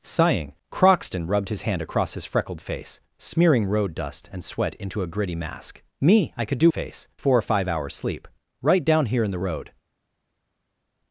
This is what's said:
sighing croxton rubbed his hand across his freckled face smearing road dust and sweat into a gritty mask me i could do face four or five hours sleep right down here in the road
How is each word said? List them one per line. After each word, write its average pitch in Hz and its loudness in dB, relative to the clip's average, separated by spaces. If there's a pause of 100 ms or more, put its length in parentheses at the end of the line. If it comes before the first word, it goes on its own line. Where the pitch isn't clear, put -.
sighing 98 0 (180)
croxton 175 2
rubbed 101 0
his 98 -4
hand 95 -2
across 87 -2
his 90 -4
freckled 92 -4
face - -8 (180)
smearing 151 4
road 98 0
dust - -6
and 90 -6
sweat 87 -2
into 98 -6
a 90 -2
gritty 90 -4
mask 80 -6 (160)
me 180 4
i 117 -2
could 123 -2
do 160 6
face 82 -2
four 135 2
or 110 4
five 98 0
hours 78 -2
sleep 92 -6 (340)
right 156 2
down 156 2
here 113 0
in 98 -2
the 92 -4
road 80 -4 (1400)